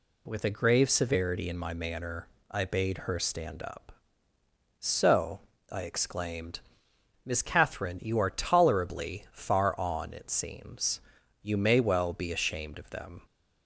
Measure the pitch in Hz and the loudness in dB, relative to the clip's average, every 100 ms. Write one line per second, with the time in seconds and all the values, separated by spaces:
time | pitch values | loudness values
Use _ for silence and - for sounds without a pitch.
0 | _ _ - 107 110 104 117 120 135 - | _ _ -10 -2 -2 2 4 6 6 4
1 | 120 95 90 92 87 87 85 85 82 82 | 2 2 2 -2 -2 -4 -4 -4 -6 -6
2 | 85 85 - _ _ 101 95 95 95 90 | -6 -8 -12 _ _ -4 0 0 0 -2
3 | - 87 - 85 80 80 - - - - | -4 -4 -4 -4 -8 -8 -10 -12 -18 -20
4 | _ _ _ _ _ _ _ _ - - | _ _ _ _ _ _ _ _ -6 2
5 | 185 107 82 92 - _ _ 98 87 - | 4 4 2 -10 -16 _ _ -8 -6 -6
6 | - 92 87 82 82 - - _ _ _ | -4 -4 -6 -6 -10 -14 -18 _ _ _
7 | _ _ - 123 - 175 151 - 92 92 | _ _ -4 -4 2 4 4 2 -6 -6
8 | 110 113 95 - - 175 165 101 87 80 | -2 0 0 -2 4 6 8 6 0 -6
9 | 76 87 - - - 98 98 - 90 80 | -8 -8 -14 -16 0 4 4 2 -2 -2
10 | 80 82 - - - - - - - - | -6 -12 -6 -6 -6 -12 -16 -4 -4 -4
11 | _ _ _ _ 107 101 104 123 113 90 | _ _ _ _ -2 2 4 4 4 2
12 | 87 87 87 82 - 80 78 80 - - | 0 -4 -4 -2 -4 -4 -10 -12 -12 -12
13 | 87 87 - _ _ _ | -12 -16 -18 _ _ _